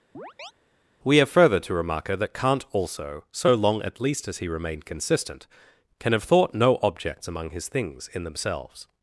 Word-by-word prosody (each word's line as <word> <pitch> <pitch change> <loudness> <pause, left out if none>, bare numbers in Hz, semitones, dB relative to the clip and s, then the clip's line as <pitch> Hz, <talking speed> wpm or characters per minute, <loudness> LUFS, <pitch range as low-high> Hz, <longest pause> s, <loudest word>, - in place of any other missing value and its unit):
We 140 +3 +6
have 140 - +7
further 175 -3 +7
to - - -6
remark 85 0 -3
her 95 - -2
that 105 - -3
Kant 130 0 0
also, 75 -6 -5
so 125 - +4
long 105 -1 +1
at 100 +3 -8
least 140 0 -2
as 100 - -7
he 90 - -6
remained 80 -2 -7
consistent, - - -3 0.5
can 115 - 0
have 110 -2 +1
thought 175 -7 +4
no 120 +3 +5
objects 105 - -3
among 80 -2 -8
his - - -8
things - - -5
in 90 -2 -7
themselves. 80 -2 -7
100 Hz, 180 wpm, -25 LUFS, 85-130 Hz, 0.5 s, have